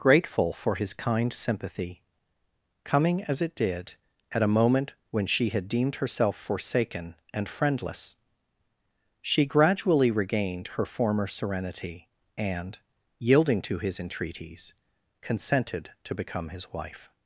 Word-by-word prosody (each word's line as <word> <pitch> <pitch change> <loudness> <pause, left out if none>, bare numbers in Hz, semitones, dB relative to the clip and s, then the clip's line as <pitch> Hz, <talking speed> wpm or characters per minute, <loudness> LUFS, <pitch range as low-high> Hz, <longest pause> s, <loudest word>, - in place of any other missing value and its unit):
Grateful - - +5
for - - -2
his 100 -2 0
kind 120 -2 -1
sympathy, 95 -6 -1 0.8
coming 170 +7 +2
as 140 -2 0
it 170 -1 -2
did 90 - -3 0.4
at 115 - -1
a 110 - +4
moment 120 +6 +3 0.2
when 105 -3 -1
she 115 +3 +4
had 100 -5 -3
deemed 125 +6 0
herself 105 -6 +2
forsaken 85 -1 +1 0.2
and 105 -1 -4
friendless, 145 +1 0 1.1
she 150 - +3
gradually 155 -1 +4
regained 100 -4 -2
her - - -3
former 105 -4 -1
serenity, 95 -4 -4 0.3
and, 95 -1 -5 0.4
yielding 130 - +5
to - - -3
his 95 -3 0
entreaties, 85 -1 -6 0.5
consented - - +2
to - - -6
become 85 -3 -7
his 90 +2 -9
wife. - - -11
105 Hz, 125 wpm, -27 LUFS, 90-130 Hz, 1.1 s, Grateful